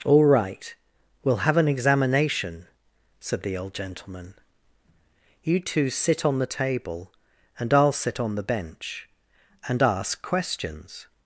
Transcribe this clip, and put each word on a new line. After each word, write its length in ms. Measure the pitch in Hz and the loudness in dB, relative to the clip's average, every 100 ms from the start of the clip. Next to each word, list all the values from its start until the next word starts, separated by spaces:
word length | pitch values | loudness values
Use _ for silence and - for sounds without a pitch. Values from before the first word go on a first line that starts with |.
"All 220 | 139 147 | 6 6
right, 480 | 147 131 98 101 - - _ _ _ _ | 8 6 2 -8 -16 -18 _ _ _ _
we'll 140 | 135 113 | -2 0
have 200 | 143 156 | 2 2
an 100 | 151 | 2
examination," 1000 | 135 131 139 131 135 151 - 92 82 - _ _ _ _ _ | 2 2 2 2 2 0 -2 -6 -10 -18 _ _ _ _ _
said 240 | - 104 | -6 -4
the 140 | 101 92 | -4 -6
old 160 | 95 | -6
gentleman; 600 | - 95 95 - 92 90 - _ _ _ _ _ _ _ _ _ _ | -8 -10 -10 -14 -14 -14 -20 _ _ _ _ _ _ _ _ _ _
"you 160 | 156 180 | -2 -2
two 300 | 180 160 135 | 0 -2 0
sit 360 | - - 160 | -2 -2 0
on 140 | 151 135 | 0 0
the 80 | 131 | -4
table, 640 | - 135 127 - 85 92 _ _ _ _ - | -4 -4 -4 -6 -10 -12 _ _ _ _ -8
and 140 | 117 | 4
I'll 180 | 143 147 | 6 6
sit 280 | - 123 - | 2 -4 -2
on 160 | 113 | -4
the 80 | 104 | -2
bench 680 | 101 113 82 90 - - - _ _ _ _ _ - | -2 -4 -6 -12 -14 -14 -16 _ _ _ _ _ -6
and 160 | 127 | 2
ask 380 | 127 95 101 - | 2 2 -4 -8
questions." 840 | - 185 175 - 82 78 - - - _ | -4 -4 -4 -8 -10 -10 -16 -20 -20 _